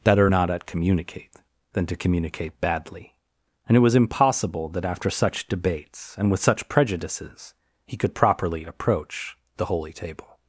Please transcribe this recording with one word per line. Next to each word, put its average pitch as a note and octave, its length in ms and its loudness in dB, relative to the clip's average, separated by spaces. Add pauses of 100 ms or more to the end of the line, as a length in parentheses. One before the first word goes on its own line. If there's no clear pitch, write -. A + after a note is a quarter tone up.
Better G2+ 260 6
not F2+ 220 2
at F2 160 -4
communicate F2 680 -2 (380)
than F#2 120 -2
to F2 100 -6
communicate E2 640 -4
badly;" E2+ 560 -6 (520)
and A#2 80 6
it B2 60 8
was A#2+ 140 4
impossible A2 720 2
that F2+ 160 -6
after F#2 240 -2
such - 380 -2
debates E2+ 720 -4
and G2+ 140 2
with F#2+ 80 2
such - 280 0
prejudices - 880 -2 (320)
he - 120 -10
could - 180 -2
properly E2+ 480 0
approach - 720 -4 (220)
the A2 80 -2
Holy D#2+ 260 -4
Table. - 460 -14 (100)